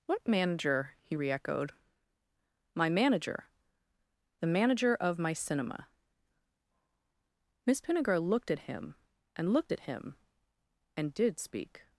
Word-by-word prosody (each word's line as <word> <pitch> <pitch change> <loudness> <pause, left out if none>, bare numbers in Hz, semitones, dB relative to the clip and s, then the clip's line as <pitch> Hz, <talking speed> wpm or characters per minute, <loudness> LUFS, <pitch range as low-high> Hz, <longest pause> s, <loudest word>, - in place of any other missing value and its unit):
"What 375 +7 -2
manager?" 165 - +2
he 160 - -6
re 145 -3 -1
echoed. 135 +1 -2 1.0
"My 165 0 +3
manager. 245 +11 +2 0.9
The 165 - -1
manager 235 +7 +4
of 175 -1 0
my 160 -1 +1
cinema." 150 -2 -4 1.8
Miss 255 +2 +4
Pinnegar 305 - +2
looked 215 +9 +1
at - - 0
him, - - -10 0.4
and 175 +6 0
looked 320 +3 +2
at - - -2
him, - - -9 0.8
and 150 -2 -3
did 230 +5 +1
speak. - - -8
180 Hz, 120 wpm, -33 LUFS, 160-240 Hz, 1.8 s, manager